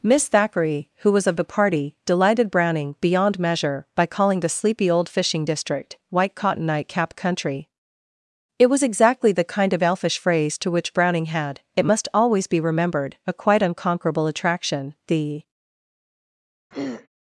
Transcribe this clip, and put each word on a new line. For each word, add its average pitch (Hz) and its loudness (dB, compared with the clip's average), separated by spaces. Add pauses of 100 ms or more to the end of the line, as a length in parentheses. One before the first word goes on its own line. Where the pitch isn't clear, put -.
Miss 269 4
Thackeray, 165 0
who 208 2
was 202 2
of 175 0
the 170 -2
party, 160 -2 (120)
delighted 196 2
Browning 165 -2
beyond 185 0
measure 165 -2 (100)
by 175 2
calling 196 0
the 165 -2
sleepy 214 0
old 170 2
fishing 170 -4
district 147 -6 (100)
"White 185 -2
Cotton 185 -2
Night 151 -2
Cap - -4
Country." 156 -4 (920)
It 247 8
was 277 2
exactly 233 2
the 180 0
kind 196 0
of 170 0
elfish 175 0
phrase 160 0
to - -4
which 170 -2
Browning 175 2
had, 156 -6 (120)
it 185 2
must 208 2
always 214 2
be 170 0
remembered, 160 -2 (100)
a 180 -4
quite 208 2
unconquerable 170 -2
attraction. 151 -4 (140)
The 151 -4 (1800)